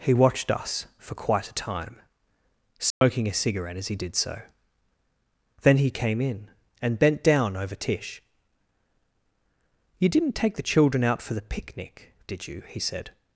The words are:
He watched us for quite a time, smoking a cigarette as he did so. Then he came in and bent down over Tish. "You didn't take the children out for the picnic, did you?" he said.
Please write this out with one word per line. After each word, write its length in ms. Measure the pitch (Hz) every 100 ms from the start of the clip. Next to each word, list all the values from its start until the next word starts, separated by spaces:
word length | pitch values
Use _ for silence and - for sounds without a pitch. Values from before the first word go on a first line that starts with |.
He 140 | -
watched 340 | 123 127 - -
us 380 | 110 - - - _
for 160 | -
quite 340 | - - 104 -
a 60 |
time, 440 | - - 92 80 - _ _ _ _ _ _ _ _
smoking 480 | - - 131 127 107
a 60 |
cigarette 440 | - 120 98 87 90
as 120 | 95
he 60 |
did 200 | 101 90
so. 260 | - - 82 - _ _ _ _ _ _ _ _ _ _ _
Then 160 | 139 139
he 140 | 139
came 280 | - 113 110
in 300 | 135 101 104 _ _ _
and 160 | 123 113
bent 260 | 151 151
down 320 | 160 147 110
over 200 | 95 98
Tish. 480 | 98 - 98 - - _ _ _ _ _ _ _ _ _ _ _ _ _ _ _ _ _ _
"You 100 | 180
didn't 240 | 294 330
take 220 | - 220
the 100 | -
children 380 | - 160 147 131
out 180 | 120 117
for 140 | -
the 120 | 110 -
picnic, 680 | - - - - - - _
did 220 | - 92 -
you?" 160 | 76
he 160 | - 110
said. 320 | - 92 - _ _